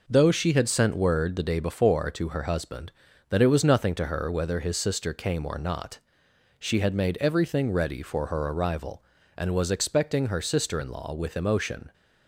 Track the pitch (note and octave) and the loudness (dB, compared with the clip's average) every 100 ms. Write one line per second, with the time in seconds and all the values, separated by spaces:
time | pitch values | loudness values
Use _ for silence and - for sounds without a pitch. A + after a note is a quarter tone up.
0 | _ C3 D#3+ E3 E3+ C#3 A#2+ - A2+ - | _ 6 6 4 2 2 2 2 2 4
1 | F#2 D#2+ E2 F2+ E2 E2 E2 - A2+ D2+ | 2 2 0 -2 -2 -2 -2 2 4 4
2 | D2+ - E2 D#2+ C#2+ E2 - B1 D#2+ _ | -2 -6 -6 -4 -2 -4 -4 -12 -14 _
3 | _ _ _ G2 B2+ C#3+ D3+ B2+ G2 F2 | _ _ _ 4 4 6 4 4 2 -2
4 | D#2 D#2+ D#2 E2+ E2 F2 E2+ E2+ G2+ - | -2 -2 -2 -2 -2 -2 -2 -2 -2 -2
5 | E2+ - G2 E2+ C#2+ D2 E2+ E2+ - - | -6 -4 -4 -4 -4 -4 -4 -4 -8 -16
6 | _ _ _ _ _ _ - A2 G2 G2 | _ _ _ _ _ _ -2 0 2 2
7 | F#2 F2+ D3 E3 E3 C#3+ C3 F2+ D#2 C2 | 0 0 0 0 0 0 0 0 0 -4
8 | - D#2 D2 D#2+ D2 D2+ F2 D#2+ C2 - | -4 -4 -2 -2 -2 -2 -2 -2 -6 -14
9 | _ _ _ - F2+ F2+ F2 F#2+ - D3 | _ _ _ -6 -2 0 0 0 0 0
10 | D3 C#3+ C3 F2+ - D#3 - E2 C2 - | 0 -2 0 -2 -2 -2 -2 -6 -6 -10
11 | - D#2 D#2+ E2+ F#2+ G#2+ - - - _ | -10 -6 -4 -2 0 0 -2 -10 -14 _
12 | _ _ | _ _